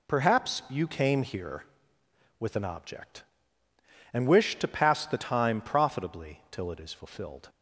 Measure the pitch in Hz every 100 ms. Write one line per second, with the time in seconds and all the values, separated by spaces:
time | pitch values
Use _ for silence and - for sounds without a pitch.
0 | - 143 151 247 - - - 139 160 -
1 | 135 139 123 98 85 67 - _ _ _
2 | _ _ _ _ 113 107 98 85 - -
3 | - - - _ _ _ _ _ _ -
4 | - 120 127 175 - - 151 - 151 147
5 | - 117 - 123 117 110 - 143 151 -
6 | 90 85 78 73 _ - 87 80 80 -
7 | - - 85 69 - _